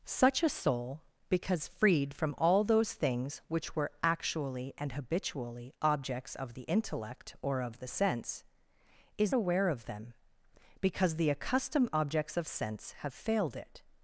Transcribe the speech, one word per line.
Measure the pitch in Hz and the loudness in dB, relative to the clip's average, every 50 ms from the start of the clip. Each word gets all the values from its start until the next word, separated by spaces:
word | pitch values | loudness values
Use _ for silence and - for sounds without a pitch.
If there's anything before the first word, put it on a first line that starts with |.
| - | -12
Such | - - - 254 262 - - - | -10 2 4 4 4 4 4 0
a | 311 | 0
soul, | - - - 160 123 120 120 123 139 156 _ _ _ _ _ _ | 0 0 0 0 0 0 -2 -6 -8 -10 _ _ _ _ _ _
because | 185 175 - - 185 160 - | 0 0 2 0 0 0 -2
freed | - - - 220 208 180 147 139 143 139 | -10 -2 2 4 6 6 4 2 0 -2
from | - 165 147 - | -2 -2 -2 0
all | - 151 170 180 202 214 | 2 4 4 6 4 6
those | 202 220 220 220 - - | 6 4 4 4 0 -2
things | - - 135 123 120 127 139 - - _ | 0 0 2 2 0 -2 -4 -6 -10 _
which | _ 165 165 - - - | _ -2 -2 -2 -2 -2
were | 160 147 - - _ - | -2 -2 -2 -2 _ 0
actually | 165 165 - - - - 165 143 135 127 127 127 139 - | 0 0 0 -2 -4 -2 -2 -4 -2 -4 -4 -6 -6 -6
and | - 147 147 - | -4 -4 -4 -4
habitually | 147 131 - 160 190 - - - 147 120 120 120 120 120 127 - _ | -4 -2 0 -2 -2 -2 -2 -4 -4 -6 -6 -6 -10 -12 -12 -6 _
objects | - 156 151 147 131 - 127 127 - - - | 2 2 2 2 0 -4 -4 -4 -4 -8 -8
of | - 135 120 117 | -8 -8 -8 -8
the | 131 123 | -10 -2
intellect | - 170 214 - - - 127 107 107 123 _ - - - - | 2 2 2 2 0 -4 -4 -4 -6 -10 _ -14 -16 -14 -6
or | - 139 139 127 | -4 -2 0 0
of | 123 120 117 - | -2 -4 -6 -10
the | 127 | -10
sense, | 127 - - 196 190 135 120 - - - - - - _ _ _ _ _ _ _ _ - - - _ _ | -10 -2 0 2 2 2 0 -4 -8 -10 -12 -14 -20 _ _ _ _ _ _ _ _ -20 -20 -20 _ _
is | - 214 190 269 | 0 0 2 2
aware | 247 202 175 175 185 196 185 | 2 2 2 2 2 2 2
of | 143 120 113 | 0 -2 -4
them, | - 107 104 110 120 - _ _ _ _ _ _ _ - - - - - - | -8 -8 -8 -10 -14 -16 _ _ _ _ _ _ _ -20 -20 -20 -20 -8 -2
because | - 190 - - 190 170 160 | -2 0 2 2 2 2 2
the | 156 165 147 | 2 2 2
accustomed | 143 - - - - 262 - - - 294 254 220 | 2 0 0 0 0 0 0 0 2 2 2 4
objects | - 156 151 143 160 156 151 - - | 4 0 0 2 0 -2 -2 0 -4
of | 175 160 | -4 -4
sense | - - - 123 110 110 104 - - - - | -4 -6 -4 -4 -4 -4 -8 -10 -14 -14 -8
have | - 143 - | -8 -8 -8
failed | - - - 220 220 185 139 - | -4 -2 0 0 2 0 0 -2
it. | 139 - _ - - - - - _ | -8 -12 _ -18 -20 -20 -20 -20 _